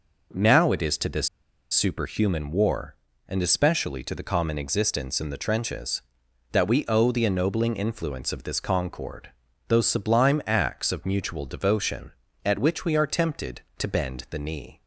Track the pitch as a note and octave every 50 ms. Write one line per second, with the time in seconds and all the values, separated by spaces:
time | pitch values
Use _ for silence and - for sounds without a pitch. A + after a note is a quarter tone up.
0 | _ _ _ _ _ _ - F2 G#2 A2 A#2+ D#3 F3 D3 G2 D#2 D#2+ D2+ - -
1 | - F2 D2 D#2 - - _ _ _ _ _ _ _ _ - - - F#2+ E2+ -
2 | D2+ - - - G#2+ G2+ F2 D#2 D2 D2 D#2 F#2+ G#2+ F#2+ C#2 G#1 - - - _
3 | _ _ _ _ _ - F#2+ F#2+ F2+ - - - C3+ D#3 E3 - - E2 C#2 C2+
4 | - - F#2+ D2+ D#2 - G2+ F2 E2 D#2+ D2+ D2+ C#2+ C#2+ - G2+ A2 - - -
5 | C2+ C2 - - D#2+ D2 C#2+ - - - A2 A2+ A#2 - - G#1+ A#1 - - -
6 | _ _ _ _ _ _ _ _ _ _ - G2+ F2+ F#2 A#2+ D3 - - A2+ A2
7 | A#2 B2 A#2 A#2+ A#2 G#2 F#2+ F2+ F2+ G2 G2 A2+ A2+ A#2+ A2+ G2 G2+ A2+ A2 -
8 | E2 D2+ C2+ B1+ - - D#2 C2+ - D2+ D2 - - - F#2+ F#2 F2+ F2+ - -
9 | C2+ - - - - - _ _ _ _ _ _ _ _ A2+ A#2 A2+ - - A2
10 | F#2+ G#2+ A2+ A#2 B2+ C#3 C#3+ D#3 - - A2 G#2 D#2 - - _ - - F#2 D#2+
11 | - F#2+ G2 G2+ F2+ - E2 D#2+ C#2+ C2+ - C#2+ - G2 G#2+ G#2+ - - - -
12 | - - _ _ _ _ _ _ _ G2+ G2+ F#2+ A2+ D#3 E3+ - - E3+ D#3 D3+
13 | D3+ - - - E3 E3 - - - C2 A#1+ - _ _ _ _ - - - F2+
14 | D2 C2 C2 C2 - _ - D2 C#2+ D2+ D#2+ D2 - - - _ _